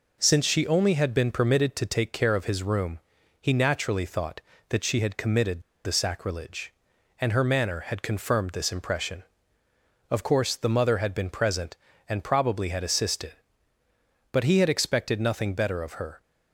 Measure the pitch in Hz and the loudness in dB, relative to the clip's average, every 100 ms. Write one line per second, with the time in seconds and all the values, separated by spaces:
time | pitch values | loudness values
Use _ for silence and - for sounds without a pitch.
0 | _ _ - 151 - 160 151 165 202 151 | _ _ 2 4 2 0 2 2 4 2
1 | 143 120 120 - 117 135 139 - 113 - | 2 2 0 2 4 4 2 -2 -2 -2
2 | 113 - 117 104 101 95 95 104 87 82 | -2 0 2 2 0 -4 0 0 -2 -6
3 | _ _ _ _ - 131 131 147 - 98 | _ _ _ _ 0 2 2 0 -2 -2
4 | 90 - 80 - _ - _ 113 - 123 | -2 -4 -4 -8 _ -20 _ -2 0 0
5 | 107 98 113 110 101 85 - _ 95 - | 0 -2 0 2 0 -4 -10 _ -2 -2
6 | 95 85 98 85 80 - - _ _ _ | -2 -4 -6 -6 -10 -12 -14 _ _ _
7 | _ _ 123 110 131 135 110 85 - 107 | _ _ 0 2 2 2 0 -4 -6 -6
8 | - 104 - 117 95 92 - 90 - 87 | -4 -4 0 0 0 -4 -4 -6 -4 -4
9 | - 92 - _ _ _ _ _ _ _ | -4 -10 -16 _ _ _ _ _ _ _
10 | _ 117 - 139 123 - 117 117 123 107 | _ -4 2 2 2 -2 0 2 2 2
11 | 107 98 92 - 110 92 85 - _ _ | 0 -2 -6 0 0 0 -6 -12 _ _
12 | - 104 - 139 131 101 92 92 87 - | -6 -6 0 2 2 -2 -2 -2 -2 -2
13 | 104 - - - _ _ _ _ _ _ | -2 -4 -8 -14 _ _ _ _ _ _
14 | _ _ _ 131 123 190 175 - - 123 | _ _ _ 0 4 4 4 2 0 -2
15 | - 110 113 107 104 95 104 87 82 - | 0 0 0 0 -2 0 -2 -2 -6 -8
16 | 80 - _ _ _ | -10 -10 _ _ _